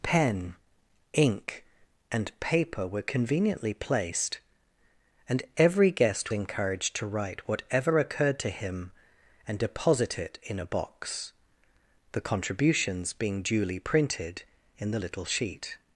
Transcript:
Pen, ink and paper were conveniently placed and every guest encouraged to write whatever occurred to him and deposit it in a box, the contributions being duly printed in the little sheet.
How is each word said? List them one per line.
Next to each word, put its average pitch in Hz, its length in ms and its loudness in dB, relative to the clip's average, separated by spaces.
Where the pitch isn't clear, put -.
Pen, 104 520 2
ink 131 500 2
and 107 280 -4
paper 160 480 0
were 101 160 -4
conveniently 127 720 0
placed - 640 -2
and 127 140 0
every 180 360 6
guest 113 400 2
encouraged 98 640 -2
to 110 120 -4
write 101 420 -4
whatever 131 500 2
occurred 143 400 0
to 113 100 -4
him 92 440 -6
and 104 120 -4
deposit 120 600 2
it 85 240 -8
in 98 160 -6
a 87 60 -4
box, - 680 -6
the 107 80 -2
contributions 98 920 0
being 98 300 -4
duly 92 360 0
printed 127 640 0
in 104 140 -2
the 113 80 0
little 92 280 -4
sheet. - 540 -4